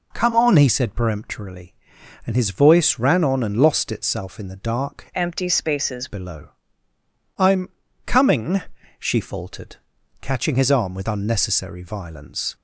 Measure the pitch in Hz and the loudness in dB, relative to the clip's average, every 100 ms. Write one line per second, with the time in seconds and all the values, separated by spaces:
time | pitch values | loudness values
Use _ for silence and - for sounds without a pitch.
0 | _ - 233 226 240 175 139 - 117 - | _ -2 2 4 6 6 6 2 0 0
1 | 117 104 - - 101 90 90 _ _ _ | 0 -2 -6 -10 -10 -12 -16 _ _ _
2 | - - - 107 113 - 147 170 165 - | -20 -12 -4 0 0 4 6 6 4 0
3 | 123 180 151 135 110 104 151 - - 110 | 0 2 0 0 -2 4 4 4 -2 -4
4 | - 113 98 - 95 95 117 117 139 - | -4 -4 -6 -10 -10 -6 -4 -2 -4 -8
5 | - 180 175 - 180 - - 147 - 127 | -10 -6 -4 -4 -4 -2 -2 -4 -4 -8
6 | - 98 92 78 73 _ _ _ _ _ | -8 -8 -8 -10 -14 _ _ _ _ _
7 | _ _ _ - 190 190 185 _ _ _ | _ _ _ 0 2 2 -2 _ _ _
8 | - 240 277 139 117 190 - - - _ | 0 4 4 2 0 -2 -4 -16 -20 _
9 | - 117 - 95 92 - 90 - _ _ | -2 -2 -2 -8 -8 -12 -18 -18 _ _
10 | _ _ - 135 - 127 135 139 95 92 | _ _ -4 -2 0 2 4 2 0 -4
11 | 98 104 104 107 - - 92 90 87 104 | -4 -2 0 0 2 0 -2 -12 -8 -8
12 | 87 78 73 - - - | -8 -12 -10 -6 -6 -6